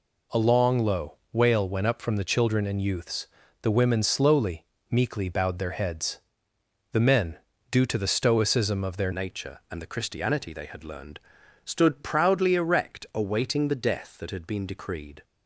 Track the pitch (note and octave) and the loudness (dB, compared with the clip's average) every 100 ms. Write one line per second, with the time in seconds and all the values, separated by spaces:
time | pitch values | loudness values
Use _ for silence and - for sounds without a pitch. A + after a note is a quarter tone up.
0 | _ _ _ A#2 A2 A#2+ B2 B2+ A2 F#2 | _ _ _ 0 4 4 4 2 2 0
1 | D2 - _ A#2 A#2+ A2 F#2+ F#2+ G#2+ - | -4 -12 _ 2 4 4 2 0 0 0
2 | - G#2 F#2+ - A#2 G#2+ G2+ G2+ G2 F2+ | -2 -2 0 2 2 2 0 -2 -2 -2
3 | - - - _ _ _ A#2 G#2+ B2 A2+ | -6 -12 -12 _ _ _ 0 4 4 2
4 | G#2+ - C#3 D3+ G#2 E2 _ _ _ A#2 | 0 2 4 4 2 -4 _ _ _ 0
5 | B2+ G#2+ F#2 F#2+ F#2 F2+ F2+ - F#2+ D#2+ | 2 0 -2 0 0 -2 -6 -4 -4 -4
6 | - - _ _ _ _ _ _ _ A2+ | -8 -8 _ _ _ _ _ _ _ 2
7 | A#2+ C3 E2+ D#2 _ _ _ B2+ B2+ A2 | 4 4 2 -8 _ _ _ 2 2 0
8 | F#2+ - B2 A#2 G#2+ B2 G#2 G2 F#2+ F#2 | -2 0 2 4 2 0 0 -2 -4 -2
9 | F#2 F#2 F#2+ - - C2+ _ F2 - - | -2 -2 -6 -8 -14 -16 _ -12 -8 -8
10 | G#2+ - F#2 C#3+ - D#2 D2+ D#2+ D2+ D2 | -6 -4 -2 -2 -4 -12 -12 -12 -12 -12
11 | D2 - _ _ - _ - - E3 C#3 | -14 -18 _ _ -20 _ -14 2 2 2
12 | - D#3 F3 F#3 F#3 F3+ E3 E3+ - - | -4 0 2 2 2 2 2 0 0 -14
13 | - A2 G2 G#2+ C3 C#3+ D3 C3+ A2+ G2 | -8 -4 -2 -2 0 0 0 0 0 -2
14 | - - G2 F#2+ E2 G#2 F#2+ F#2+ - E2+ | -8 -14 -10 -10 -4 -4 -4 -8 -8 -8
15 | D2 C#2 _ _ | -10 -18 _ _